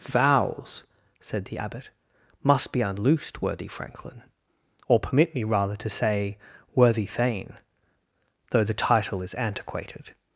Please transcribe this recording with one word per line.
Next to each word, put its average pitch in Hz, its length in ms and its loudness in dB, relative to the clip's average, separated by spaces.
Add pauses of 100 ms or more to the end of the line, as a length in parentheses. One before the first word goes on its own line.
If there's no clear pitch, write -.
"Vows," 127 800 0 (360)
said - 260 -6
the - 120 -8
Abbot, - 340 -10 (520)
"must 139 300 2
be 123 100 0
unloosed, 104 600 0
worthy 90 260 -4
Franklin, - 560 -14 (640)
or 113 140 4
permit - 340 2
me 123 100 -2
rather 104 320 0
to 107 140 -6
say, 104 480 -2 (380)
worthy 117 320 6
Thane, 110 480 -4 (960)
though 110 140 4
the 104 100 0
title 104 480 2
is 92 120 -8
antiquated. - 800 -8 (240)